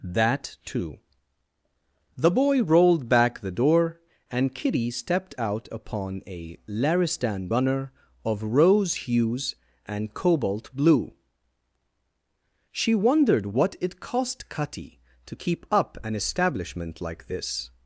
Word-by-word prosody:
"That, 110 +9 0
too." - - -6 1.2
The 165 +2 +4
boy 270 +4 +3
rolled 165 - +5
back 120 0 +4
the 95 -4 -6
door 165 - +2 0.3
and 130 +1 0
Kitty 120 -2 -1
stepped 180 +9 -3
out 110 -1 -3
upon 95 -4 -7
a 85 -3 -11
Laristan 120 - 0
runner 130 +4 0 0.3
of 110 -1 -2
rose 170 - +4
hues 120 +1 -1 0.3
and 105 +1 -5
cobalt 140 - 0
blue. 145 -2 +3 1.6
She 225 - +1
wondered 235 - +4
what 130 - +1
it 180 0 -5
cost 255 +1 -3
Cutty 150 - -8 0.2
to - - -11
keep 170 -1 -4
up 205 -4 +2
an 110 0 -4
establishment 90 - -2
like 85 -1 -8
this. 65 0 -5
125 Hz, 120 wpm, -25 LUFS, 105-175 Hz, 1.6 s, rolled